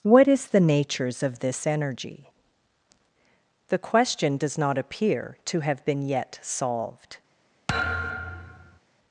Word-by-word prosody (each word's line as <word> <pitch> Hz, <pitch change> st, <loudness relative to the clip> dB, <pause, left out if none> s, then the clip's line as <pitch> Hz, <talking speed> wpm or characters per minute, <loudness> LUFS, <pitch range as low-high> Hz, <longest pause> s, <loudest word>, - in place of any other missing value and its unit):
What 250 Hz, +6 st, +9 dB
is 270 Hz, -1 st, +4 dB
the 205 Hz, -, +5 dB
natures 145 Hz, -6 st, +2 dB
of 130 Hz, -4 st, -2 dB
this 130 Hz, +3 st, -3 dB
energy? 145 Hz, -5 st, -4 dB, 1.4 s
The 185 Hz, -, +2 dB
question 225 Hz, -, +2 dB
does 145 Hz, +1 st, -3 dB
not 140 Hz, -3 st, +1 dB
appear 210 Hz, +10 st, -2 dB
to 175 Hz, -, -1 dB
have 150 Hz, -4 st, -3 dB
been 140 Hz, -2 st, -1 dB
yet 140 Hz, -2 st, -4 dB
solved. 120 Hz, -4 st, -5 dB
145 Hz, 110 wpm, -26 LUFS, 135-190 Hz, 1.4 s, What